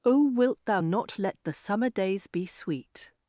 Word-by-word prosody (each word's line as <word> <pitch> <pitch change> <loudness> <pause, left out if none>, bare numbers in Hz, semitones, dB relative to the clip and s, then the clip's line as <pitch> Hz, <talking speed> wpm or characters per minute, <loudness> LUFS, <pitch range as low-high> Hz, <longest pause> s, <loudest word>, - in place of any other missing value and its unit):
O 270 +4 +6
wilt 245 -1 +3
thou 205 -4 +2
not 185 +7 -1
let 195 -1 -2
the 160 - -4
summer 210 +9 +1
days 195 -3 -1
be 175 +1 -4
sweet?" 160 -6 -5
200 Hz, 185 wpm, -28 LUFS, 180-245 Hz, -, O